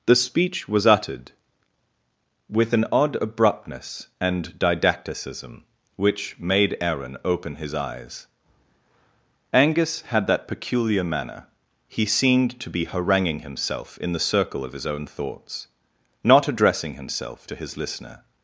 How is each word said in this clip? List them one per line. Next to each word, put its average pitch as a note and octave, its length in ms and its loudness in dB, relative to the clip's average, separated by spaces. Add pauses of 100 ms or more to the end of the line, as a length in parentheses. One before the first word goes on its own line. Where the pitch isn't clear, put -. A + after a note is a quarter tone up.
The A#2+ 80 8
speech - 520 -2
was G#2 200 2
uttered C2+ 440 2 (1160)
with A2+ 240 2
an A2 180 2
odd C#3 300 2
abruptness - 840 0 (120)
and F2+ 380 -2
didacticism E2 1080 -2 (320)
which G2+ 420 0
made F#2+ 400 2
Aaron C#2 460 -2
open E2+ 320 -2
his D2+ 180 -8
eyes. B1 520 -8 (1300)
Angus D#3 540 2
had G#2+ 200 0
that F#2 200 0
peculiar A2 560 -2
manner: C2 440 -6 (420)
he A2 160 -2
seemed B2+ 560 2
to - 80 -10
be E2+ 160 -2
haranguing F2+ 560 0
himself C2+ 580 -8
in F2 140 -2
the E2+ 120 -2
circle F#2 380 0
of C2 80 -8
his C#2 160 -8
own D2 180 -4
thoughts, - 640 -10 (560)
not C3 240 6
addressing G2 500 2
himself B1+ 520 -10
to - 80 -10
his D2+ 220 -10
listener. A#1 480 -10 (180)